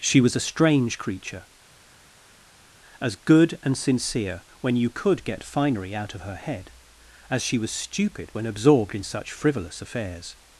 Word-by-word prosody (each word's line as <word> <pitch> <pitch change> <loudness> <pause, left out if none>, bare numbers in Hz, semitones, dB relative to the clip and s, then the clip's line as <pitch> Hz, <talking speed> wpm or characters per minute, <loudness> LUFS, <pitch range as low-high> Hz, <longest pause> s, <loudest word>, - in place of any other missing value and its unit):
She 140 - +7
was 125 -2 +5
a - - 0
strange 145 -7 +3
creature, 95 - -8 1.5
as - - -2
good 165 +2 +6
and 135 -2 0
sincere, 120 -7 -1 0.2
when 125 -2 +1
you 120 0 +2
could 180 +9 0
get - - -7
finery 115 -10 -1
out 105 -1 -7
of - - -13
her 100 -1 -10
head, 85 - -9 0.6
as - - -1
she 125 - +1
was 110 0 -4
stupid 205 +1 -3
when 110 0 -5
absorbed 110 -1 +4
in 100 - -5
such 105 +2 -7
frivolous 150 -5 -2
affairs. 90 -7 -8
120 Hz, 160 wpm, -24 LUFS, 105-145 Hz, 1.5 s, She